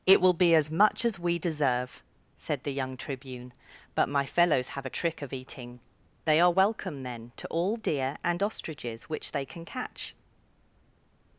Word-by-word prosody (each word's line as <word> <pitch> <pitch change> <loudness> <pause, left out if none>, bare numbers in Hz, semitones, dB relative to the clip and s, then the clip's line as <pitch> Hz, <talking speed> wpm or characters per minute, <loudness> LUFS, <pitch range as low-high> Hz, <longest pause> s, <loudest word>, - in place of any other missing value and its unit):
'It 190 +1 +9
will 185 0 +6
be 170 -1 +5
as 155 -1 +4
much 210 +7 +4
as 225 -6 +1
we 170 0 +1
deserve,' 140 -7 -1 0.3
said 145 -3 -3
the 140 - -2
young 130 -1 -3
Tribune: 130 -2 -7 0.4
'but - - +2
my 140 -1 +1
fellows 155 -5 +3
have 140 - -6
a 130 - -5
trick 165 -3 -1
of 140 - -6
eating' 125 -2 -8 0.5
'They 155 0 +5
are 175 +1 +7
welcome, 190 -6 +1
then, 120 -1 -8
to - - -7
all 180 +7 0
deer 140 - -1
and 175 +2 0
ostriches 150 - -4
which 155 - -2
they 140 -2 -1
can 165 +5 -10
catch. 255 +5 -6
150 Hz, 175 wpm, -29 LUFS, 130-175 Hz, 0.5 s, It